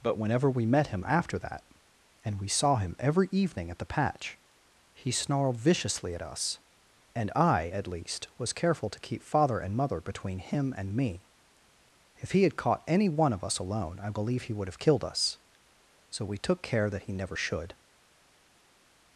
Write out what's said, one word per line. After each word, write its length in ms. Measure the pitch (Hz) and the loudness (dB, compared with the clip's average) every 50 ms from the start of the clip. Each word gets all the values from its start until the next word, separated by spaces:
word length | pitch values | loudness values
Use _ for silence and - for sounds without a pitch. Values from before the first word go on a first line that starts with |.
| - | 0
But 140 | 123 - | 0 0
whenever 320 | - 107 107 117 127 139 139 | 2 2 2 2 4 4 2
we 160 | 127 127 113 | 2 2 2
met 220 | 110 127 151 143 | 4 4 4 4
him 180 | - - 92 92 | 2 -2 -6 0
after 300 | - 139 170 - - - - | 2 2 0 2 -2 -6 -6
that 240 | - - - - _ _ _ _ _ _ _ _ _ _ _ _ _ | -6 -8 -12 -12 _ _ _ _ _ _ _ _ _ _ _ _ _
and 160 | 110 104 98 | -4 -4 -4
we 80 | 98 | -4
saw 280 | 98 - - 147 143 139 | -2 0 2 4 4 4
him 200 | 113 101 87 85 - | 2 0 -2 -4 0
every 280 | - 135 151 185 190 180 | 0 2 4 4 2 4
evening 380 | - 190 196 180 - 95 85 85 | 2 0 0 0 -2 -6 -8 -8
at 100 | 87 - | -8 -8
the 60 | 107 | -8
patch 540 | - - 156 139 95 - - - - - _ _ _ _ _ _ _ _ _ _ _ _ | -4 0 0 0 0 -2 -6 -10 -12 -12 _ _ _ _ _ _ _ _ _ _ _ _
he 180 | - - 131 | -8 -6 -2
snarled 460 | 120 - - - 143 139 139 131 123 | -2 -2 0 0 0 2 2 2 0
viciously 560 | 113 113 160 180 - - - - - - 92 85 | 2 4 4 4 4 2 -4 -4 -4 -4 -6 -6
at 80 | 85 | -6
us, 380 | 92 76 - - - - - - _ _ _ _ _ _ _ _ _ _ _ | -8 -8 -6 -6 -4 -4 -6 -8 _ _ _ _ _ _ _ _ _ _ _
and 160 | 120 110 98 - | -4 -4 0 2
I, 360 | 139 165 170 131 87 80 87 | 4 4 6 4 4 2 -2
at 180 | 92 101 - | -4 -4 -4
least, 400 | - 87 85 90 - - - - - _ | -4 -8 -8 -8 -8 -10 -10 -10 -14 _
was 160 | - 123 113 - | -6 -6 -6 -2
careful 360 | - - 170 160 - - 104 | 0 2 2 2 0 -2 -6
to 100 | - - | -6 -8
keep 240 | - - 123 110 - | -8 -8 -8 -8 -6
father 340 | - - 151 151 135 113 | 0 4 4 4 4 2
and 180 | 92 80 95 101 | -2 -2 -2 0
mother 240 | 120 143 131 95 80 | 0 0 0 -2 -4
between 380 | - - - - - 98 92 | -4 -8 -10 -6 -6 -6 -6
him 380 | 95 - - 156 147 139 135 - | -6 -6 -4 -2 0 0 -2 -2
and 160 | - 98 95 101 | -4 -6 -2 0
me. 300 | 120 139 117 85 90 _ _ _ _ _ _ _ _ _ _ _ _ _ _ _ _ _ _ _ | 0 0 0 -2 -8 _ _ _ _ _ _ _ _ _ _ _ _ _ _ _ _ _ _ _
If 160 | - - - - | -14 -8 2 4
he 100 | 185 196 | 4 4
had 140 | 165 - | 4 2
caught 260 | - - 123 107 - - | 2 2 2 2 2 2
any 220 | - 160 196 214 190 | 2 2 4 4 4
one 220 | 147 151 160 143 | 4 4 4 4
of 120 | 110 90 - | 4 0 -2
us 140 | 95 - | -4 -4
alone, 440 | - 92 92 104 113 95 80 92 98 101 | -2 -2 -2 -2 -2 -2 -4 -6 -8 -8
I 60 | 107 | -6
believe 340 | 104 107 104 117 123 123 - | -4 -2 -2 -2 -2 -2 -2
he 100 | - 110 | -4 -4
would 140 | 104 98 | -4 -4
have 120 | 90 - - | -6 -6 2
killed 260 | - 160 147 113 - | 4 4 4 4 2
us; 340 | 80 - - - - - - _ _ _ _ _ _ _ _ _ _ _ _ _ _ | -4 -2 -2 -2 -2 -4 -8 _ _ _ _ _ _ _ _ _ _ _ _ _ _
so 140 | - - 110 | -8 -8 -6
we 140 | 95 104 | -4 -4
took 240 | 98 - - 180 - | -4 0 0 0 0
care 280 | - - - 113 104 107 | 0 0 2 2 2 2
that 140 | 98 95 - | 0 -4 -6
he 100 | - 98 | -6 -4
never 240 | 95 98 - - | -4 -4 -4 -4
should. 400 | - - - - 82 82 - - _ _ _ _ _ _ _ _ _ _ _ _ _ _ _ _ _ _ _ _ _ _ _ _ _ _ _ _ | -6 -4 -2 -4 -4 -6 -8 -14 _ _ _ _ _ _ _ _ _ _ _ _ _ _ _ _ _ _ _ _ _ _ _ _ _ _ _ _